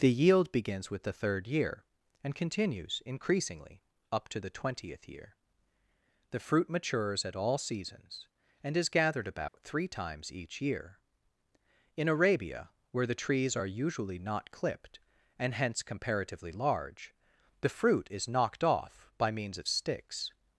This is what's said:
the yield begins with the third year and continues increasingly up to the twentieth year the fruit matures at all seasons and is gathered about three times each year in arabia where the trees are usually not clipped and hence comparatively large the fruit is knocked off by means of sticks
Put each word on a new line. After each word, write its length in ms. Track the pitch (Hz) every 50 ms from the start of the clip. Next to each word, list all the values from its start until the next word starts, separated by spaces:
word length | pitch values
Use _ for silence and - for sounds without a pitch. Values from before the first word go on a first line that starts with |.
the 80 | - 131
yield 420 | 120 120 151 180 185 185 175 -
begins 380 | - 123 104 - 101 95 95 -
with 140 | 101 95 -
the 100 | 104 95
third 320 | - - 104 98 95 95
year 400 | 113 139 156 123 82 - - _ _ _ _ _ _ _ _ -
and 100 | 143 143
continues 680 | - 170 165 - 208 220 196 120 92 80 - - - -
increasingly 800 | 120 131 131 - - 185 196 - - 85 78 71 - - - _ _ _ _ _ _
up 180 | - 107 _ -
to 100 | - 107
the 100 | 92 95
twentieth 580 | - - - 131 123 - - 90 - - -
year 280 | - 69 71 - - _ _ _ _ _ _ _ _ _ _ _ _ _ _ _ _ _ _ _ _
the 80 | - 123
fruit 320 | - - 156 160 - -
matures 520 | 160 175 - - - 117 104 101 101 98 -
at 120 | 95 90
all 240 | 95 98 117 131 143
seasons 680 | - - 120 101 90 - 120 - - - - - - _ _ _ _ _ _ _ -
and 120 | 143 151
is 140 | 175 170 -
gathered 380 | - 170 160 160 156 135 104
about 340 | 98 - 78 76 80 - _
three 260 | _ - - 151 180
times 440 | - - - 90 82 78 76 - -
each 280 | 71 90 85 - - -
year 380 | 139 143 123 80 - 87 98 _ _ _ _ _ _ _ _ _ _ _ _ _ _ _ _ _ _ _ _
in 120 | - 151
arabia 640 | 160 156 151 175 196 196 127 98 76 64 - - - _ _ _ _
where 160 | - 123 123
the 80 | 117 117
trees 420 | - - - 139 131 131 131 -
are 120 | - 98
usually 500 | 95 98 110 135 170 - - 107 95 90
not 320 | 90 90 107 107 101 - -
clipped 500 | - - - 156 - - - - - - _ _ _ _ _ _ _
and 160 | - 127 127 120
hence 300 | 123 139 120 113 - -
comparatively 680 | - 113 98 - 127 110 101 95 - 95 - - 85
large 600 | 82 101 127 147 120 85 71 69 - - - - _ _ _ _ _ _ _ _ _ _
the 100 | - 127
fruit 380 | - - - 240 202 110 - -
is 180 | 101 98 -
knocked 360 | - 120 127 120 110 - - 165
off 480 | 165 135 76 65 - - - - _ _
by 140 | _ 113 110
means 260 | 110 110 104 101 95
of 100 | 90 -
sticks 640 | - - - _ 165 131 - _ _ - - - - _ _ _ _ _